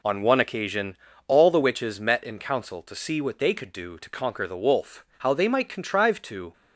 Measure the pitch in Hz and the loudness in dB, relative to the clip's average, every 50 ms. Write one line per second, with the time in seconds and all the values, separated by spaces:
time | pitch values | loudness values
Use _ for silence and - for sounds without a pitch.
0 | _ 104 101 101 101 113 131 131 120 - - 113 107 98 92 104 98 98 92 _ | _ -2 -2 2 4 4 4 4 4 0 -2 -6 -6 -4 -4 -4 -6 -6 -10 _
1 | - - - - _ - 135 147 160 180 170 165 135 131 117 - 123 113 104 98 | -20 -20 -20 -18 _ 4 6 8 8 8 6 4 2 2 0 0 -4 -6 -6 -4
2 | 107 113 120 120 - 117 110 98 - - 139 123 104 - 95 87 - - 101 - | 0 0 0 0 -2 -10 -12 -12 -6 -4 -4 -4 -4 -8 -12 -12 -12 -14 -14 -12
3 | - - 156 156 143 127 110 - 135 170 214 - - 92 - 92 87 87 85 80 | -8 -4 -4 -2 -2 -4 -2 0 0 0 0 -2 -10 -12 -12 -12 -12 -12 -12 -14
4 | - - - - 131 123 107 - 101 87 90 90 101 135 139 104 - - - - | -16 -14 -8 -4 -4 -4 -2 -4 -6 -6 -4 0 2 4 4 2 0 -6 -20 -20
5 | _ _ _ _ - 131 139 143 185 226 254 269 254 - - 196 180 - - 196 | _ _ _ _ -2 0 2 2 2 2 2 0 -2 -4 -8 -10 -6 -2 2 4
6 | 214 233 208 - - - 113 95 87 85 - _ _ _ _ | 4 4 2 -2 -8 -12 -10 -10 -10 -10 -14 _ _ _ _